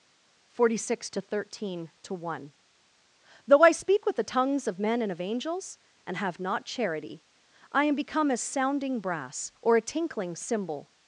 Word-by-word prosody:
Forty 230 -3 +2
six 235 -1 -3
to 200 - -4
thirteen 195 -4 -7
to - - -9
one 160 -5 -8 1.0
Though 285 +3 +9
I 335 - +13
speak 395 +6 +2
with 415 - 0
the 230 - +1
tongues 260 +3 0
of 205 -5 -2
men 220 +4 0
and 215 -4 -2
of 180 -1 -7
angels, 250 - -5 0.3
and 180 +1 -6
have 185 -3 -3
not 185 +1 -3
charity, 160 -11 -4 0.5
I 275 +2 +4
am 295 -1 +3
become 295 +1 0
as 245 -4 0
sounding 270 0 -1
brass, 165 - -5
or 230 0 +6
a - - +3
tinkling 225 - -4
cymbal. 165 - -5
225 Hz, 170 wpm, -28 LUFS, 180-275 Hz, 1.0 s, I